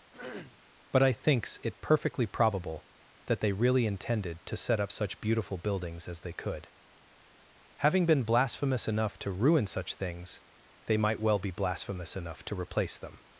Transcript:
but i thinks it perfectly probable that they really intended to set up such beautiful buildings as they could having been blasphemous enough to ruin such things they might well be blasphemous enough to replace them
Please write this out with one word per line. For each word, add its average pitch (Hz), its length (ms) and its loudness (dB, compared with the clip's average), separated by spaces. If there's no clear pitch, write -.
but 131 120 4
i 135 100 4
thinks - 500 0
it - 180 -6
perfectly 143 460 2
probable 92 600 0
that 117 140 2
they 104 120 2
really 120 340 4
intended 98 600 -2
to 107 100 -4
set 107 240 0
up 101 120 -2
such - 300 -2
beautiful 107 380 -2
buildings 87 500 -4
as 87 120 -6
they 87 120 -8
could 82 360 -6
having 170 280 4
been 151 160 4
blasphemous 127 680 2
enough 107 300 0
to 98 140 -4
ruin 120 340 4
such - 300 -4
things 87 440 -6
they 110 100 2
might 107 240 4
well 107 180 4
be 95 120 -2
blasphemous 90 680 -2
enough 85 280 -6
to 95 140 -4
replace 90 400 -2
them - 280 -14